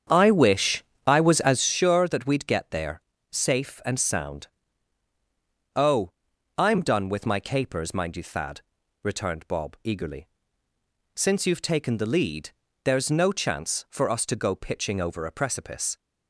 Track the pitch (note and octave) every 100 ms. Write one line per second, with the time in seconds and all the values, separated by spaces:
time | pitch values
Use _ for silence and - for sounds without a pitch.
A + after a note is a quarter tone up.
0 | - E3 G#3 G3 A2+ F#2+ - - _ _
1 | - D3 E3 D#3+ C#3 C3 - - F3+ F3
2 | F3+ C3+ B2 C#3+ - G#2 - D#2+ D#2 D2+
3 | _ _ _ - - C3 C#3 - B2 B2+
4 | - F2+ C#2+ C#2+ - _ _ _ _ _
5 | _ _ _ _ _ _ _ C#3 D3 C3
6 | F2+ _ _ _ _ - F#3+ A3 E3+ G#2+
7 | F#2+ G2+ A2+ G2+ - C3+ B2+ E2+ E2 F#2+
8 | E2+ E2+ - F2 D2 D2 _ _ _ _
9 | G#2 - F#2 D#2+ - E2+ D2 - A#2 G2+
10 | E2 C#2 - _ _ _ _ _ _ _
11 | _ - G3+ G3 F#3 F3 - D#3+ - A2+
12 | A2 E3 A2 D2+ - _ _ _ - C3
13 | C3 D#3 F#3 G3+ - D2+ D#2+ - - -
14 | C3+ A2+ - A#2+ G#2 F#2+ - - - G2
15 | F2 E2+ D#2+ - C3+ - - B1+ - -
16 | _ _